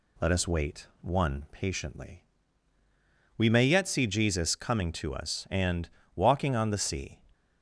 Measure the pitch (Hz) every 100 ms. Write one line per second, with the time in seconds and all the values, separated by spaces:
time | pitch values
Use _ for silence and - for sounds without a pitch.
0 | _ - 85 87 - 82 73 - - _
1 | - 90 82 69 71 - 98 90 - -
2 | - 87 _ _ _ _ _ _ _ _
3 | _ _ _ - 110 117 131 185 190 -
4 | 120 104 107 92 82 - - 113 85 -
5 | 78 65 - - - 95 92 87 85 -
6 | _ - 104 139 143 120 110 104 - 73
7 | 65 - _ _ _ _